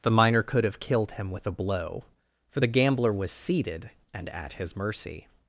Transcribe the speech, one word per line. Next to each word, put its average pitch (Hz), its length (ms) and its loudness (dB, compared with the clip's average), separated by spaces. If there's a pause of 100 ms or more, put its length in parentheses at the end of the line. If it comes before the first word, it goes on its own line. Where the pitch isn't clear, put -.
The - 80 2
miner 113 300 6
could 117 220 2
have 104 160 -2
killed 113 320 0
him 98 180 -8
with 92 160 -10
a 101 60 -2
blow, 90 540 -4 (440)
for - 100 -4
the 123 100 2
gambler 123 440 4
was 98 220 -2
seated 113 560 -2 (240)
and 90 160 -10
at 80 240 -10
his 87 200 -6
mercy. 98 560 -6 (180)